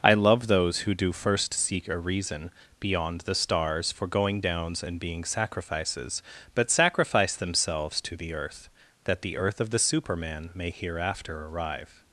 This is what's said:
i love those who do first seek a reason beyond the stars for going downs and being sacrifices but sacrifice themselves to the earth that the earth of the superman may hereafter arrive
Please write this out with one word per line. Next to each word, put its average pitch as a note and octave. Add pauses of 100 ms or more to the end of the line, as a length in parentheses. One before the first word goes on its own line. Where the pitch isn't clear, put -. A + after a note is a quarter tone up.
i G#2+
love G#2+
those F2+
who G2+
do F#2
first -
seek -
a F2+
reason F2+ (280)
beyond E2+
the F#2+
stars D#2+
for -
going G2+
downs E2+
and F2
being E2+
sacrifices - (320)
but A#2+
sacrifice D#3+
themselves D#2+
to -
the E2
earth D2+ (360)
that F#2+
the -
earth F#2+
of A2
the A2+
superman E2
may F2
hereafter E2+
arrive D#2